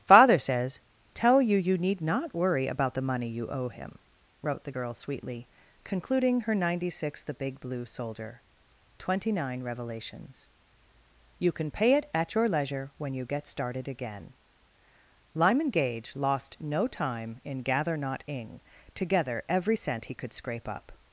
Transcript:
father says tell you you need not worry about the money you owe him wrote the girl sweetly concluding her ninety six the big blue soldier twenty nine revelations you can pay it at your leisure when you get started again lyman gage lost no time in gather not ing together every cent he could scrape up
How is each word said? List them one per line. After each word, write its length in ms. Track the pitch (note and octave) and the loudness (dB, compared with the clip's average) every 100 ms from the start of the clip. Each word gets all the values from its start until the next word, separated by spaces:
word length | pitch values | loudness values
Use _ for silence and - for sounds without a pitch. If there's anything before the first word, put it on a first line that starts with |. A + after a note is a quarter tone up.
father 340 | - G3+ C4 E3+ | 12 12 12 8
says 420 | - B2 B2+ - _ _ _ | 4 0 -2 -6 _ _ _
tell 280 | - A#3 C4+ | 0 4 6
you 160 | A#3+ G3+ | 6 2
you 200 | F3+ F#3 | 2 0
need 240 | F#3 F#3+ | 0 0
not 320 | D#3+ G#3 D#4+ | 0 -2 -2
worry 340 | E3+ F#3 C#3+ C3 | -2 0 2 0
about 260 | C3 C3+ | 0 -2
the 80 | C3+ | 0
money 260 | C3 B2+ A#2 | -2 -2 -4
you 200 | A2+ A#2 | -6 -6
owe 220 | C3+ B2+ | -4 -6
him 300 | - C3+ - _ _ _ _ | -8 -16 -16 _ _ _ _
wrote 220 | D3+ C#3 | -6 -6
the 80 | - | -6
girl 240 | C3 A#2+ | -6 -6
sweetly 540 | A#2 - C#3+ B2 A#2+ B2 - - _ | -6 -6 -6 -6 -10 -12 -20 -20 _
concluding 580 | - F#3 - C4 B3+ B3 | -4 -4 0 2 2 2
her 160 | A3 | 0
ninety 460 | G#3+ F3 F3 F3 - | 0 0 -2 -4 -2
six 220 | D3+ - | -4 -6
the 120 | - | -10
big 260 | C3+ C3+ C3 | -6 -6 -6
blue 260 | B2+ B2+ A#2+ | -8 -6 -6
soldier 560 | - A#2 A2 A2 A#2+ _ _ _ _ _ _ | -6 -8 -8 -10 -12 _ _ _ _ _ _
twenty 380 | - F#3+ A3+ G3+ | -2 0 0 0
nine 260 | C3+ B2+ | -2 -4
revelations 840 | B2 A#2+ A#2 A2+ - A2+ G2+ - - _ _ _ _ _ _ _ _ _ | -4 -6 -6 -8 -10 -12 -14 -14 -16 _ _ _ _ _ _ _ _ _
you 140 | F3 | 0
can 180 | - D#3 | 0 -6
pay 240 | - A3+ | 2 4
it 120 | C#4+ C#4+ | 4 2
at 200 | D#3+ E3 | -2 0
your 140 | A3 A3+ | 0 2
leisure 440 | D#3+ C#3 C#3 C3+ - | 0 0 -4 -8 -8
when 160 | C#3+ | -6
you 100 | C3+ | -6
get 220 | B2+ C#3+ - | -4 -4 -4
started 420 | - B2+ B2+ B2+ | -4 -4 -4 -8
again 460 | B2+ A#2 G2+ F2+ - _ _ _ _ _ _ _ _ _ | -8 -8 -8 -14 -20 _ _ _ _ _ _ _ _ _
lyman 360 | D#3 E3+ B3+ D#4+ | 2 4 4 2
gage 460 | F3+ C3 A#2 - C#3 | 0 0 -4 -8 -2
lost 420 | C#3 C3+ - - | 0 0 -4 -8
no 260 | D3+ D3+ B3 | -4 -2 -2
time 540 | - C#3+ A#2 A2+ A2+ | -2 -4 -4 -8 -10
in 180 | D3+ C3+ | -8 -6
gather 340 | B2+ C3 D#3 D#3 | 0 0 0 -2
not 280 | C#3 C3+ - | -4 -6 -6
ing 340 | C3+ A2 - - - - | -8 -8 -14 -20 -20 -10
together 500 | - F3 F#3+ C3 A#2 - | -4 0 2 2 -4 0
every 280 | F#3 F3 | 0 2
cent 320 | A3 - A#2 - | 2 2 -2 -6
he 80 | |
could 180 | B2+ B2 | -8 -6
scrape 360 | - - A#2 - | -6 -4 -8 -6
up 240 | G#2+ - - _ | -10 -10 -20 _